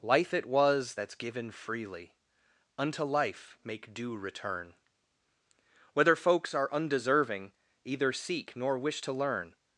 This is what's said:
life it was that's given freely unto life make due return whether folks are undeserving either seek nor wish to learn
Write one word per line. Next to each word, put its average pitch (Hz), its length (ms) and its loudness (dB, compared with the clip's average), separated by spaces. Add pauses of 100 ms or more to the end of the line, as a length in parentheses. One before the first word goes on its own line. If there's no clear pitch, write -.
life 135 300 4
it 165 140 -2
was 139 480 4
that's 101 220 -6
given 117 360 -6
freely 98 640 -8 (600)
unto 151 260 -2
life 139 640 -2
make 110 280 -10
due 117 240 -8
return 92 580 -8 (1200)
whether 151 220 8
folks 175 400 2
are 139 180 0
undeserving 131 760 0 (320)
either 131 300 0
seek - 420 -6
nor 127 240 -2
wish 147 220 -4
to 143 100 -6
learn 127 440 -4 (220)